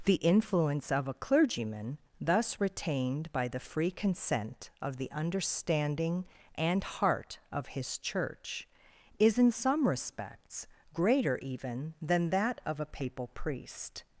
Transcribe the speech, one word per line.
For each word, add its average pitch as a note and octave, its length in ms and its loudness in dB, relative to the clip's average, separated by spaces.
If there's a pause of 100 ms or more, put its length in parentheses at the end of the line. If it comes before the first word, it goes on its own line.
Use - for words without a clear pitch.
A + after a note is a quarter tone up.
The F#3+ 100 6
influence E3 760 2
of C#3 160 0
a C3+ 60 -6
clergyman, A#2+ 840 0 (200)
thus F3 400 0
retained D3+ 720 -2
by B2 160 -2
the B2 120 -4
free D#3+ 320 0
consent - 800 -2 (100)
of C#3 160 -6
the C3 140 -6
understanding E3 1120 -2 (300)
and F3 280 0
heart - 540 -2 (140)
of C#3+ 160 -6
his - 320 -8
church, - 680 -6 (520)
is A3 180 6
in B3 140 8
some C#4 360 2
respects - 800 -4 (300)
greater F#3+ 420 2
even C3 640 -6
than E3+ 300 2
that G#3 340 0
of D3+ 140 -4
a D3+ 60 -4
papal B2+ 420 -6
priest. - 760 -6 (160)